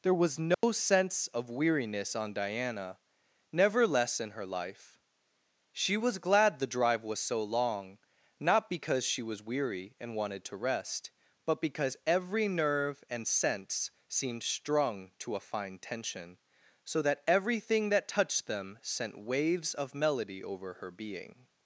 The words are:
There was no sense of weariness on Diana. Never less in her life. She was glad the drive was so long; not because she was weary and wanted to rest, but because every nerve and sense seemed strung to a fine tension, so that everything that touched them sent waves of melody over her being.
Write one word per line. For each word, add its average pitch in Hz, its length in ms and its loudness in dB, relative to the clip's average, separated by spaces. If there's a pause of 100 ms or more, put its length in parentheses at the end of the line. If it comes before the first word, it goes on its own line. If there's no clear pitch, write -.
There 185 120 4
was 170 260 4
no 170 320 4
sense 190 560 2
of 120 240 -4
weariness 120 640 0
on 107 180 -4
Diana. 101 640 -4 (540)
Never 202 340 6
less 127 340 2
in 107 120 -6
her 101 160 -8
life. 92 520 -8 (720)
She - 240 0
was 220 220 2
glad 185 420 4
the 131 80 0
drive 120 360 2
was 110 160 -4
so 113 240 -2
long; 104 560 -2 (400)
not 190 280 2
because 147 380 0
she - 160 -2
was 110 220 -6
weary 113 560 -4
and 120 160 -8
wanted 101 300 -4
to - 100 -10
rest, 110 560 -4 (340)
but 156 160 0
because 143 360 -2 (100)
every 185 400 2
nerve 147 640 0
and 117 160 -4
sense - 640 -2 (160)
seemed 120 340 -4
strung 117 760 0
to 117 160 -4
a 98 100 -4
fine 98 320 -6
tension, 90 640 -10 (440)
so 160 200 -2
that 143 240 2
everything 214 640 2
that 202 180 2
touched - 400 0
them 101 340 -6
sent - 420 -6
waves 151 520 0
of 135 180 -6
melody 120 500 -2
over 95 380 -8
her 95 80 -8
being. 104 580 -10 (180)